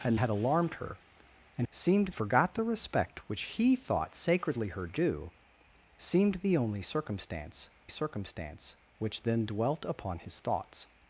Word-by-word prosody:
And 120 -3 +3
had 115 +2 +2
alarmed 145 +11 +2
her, - - -9 0.6
and 120 - -1
seemed 195 +2 +5
forgot 125 - +3
the 225 - +1
respect 225 -1 0
which - - -2
he 250 +3 +4
thought 255 - -2
sacredly 155 - +2
her 90 0 -7
due, - - -1 0.7
seemed 195 +2 +5
the 185 -2 +2
only 105 -6 -1
circumstance 95 - -3 0.2
circumstance 95 - -6 0.2
which 110 0 -3
then 115 -1 +1
dwelt 115 +8 -1
upon 90 -3 -5
his 85 - -5
thoughts. - - -2
120 Hz, 140 wpm, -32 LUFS, -, 0.7 s, seemed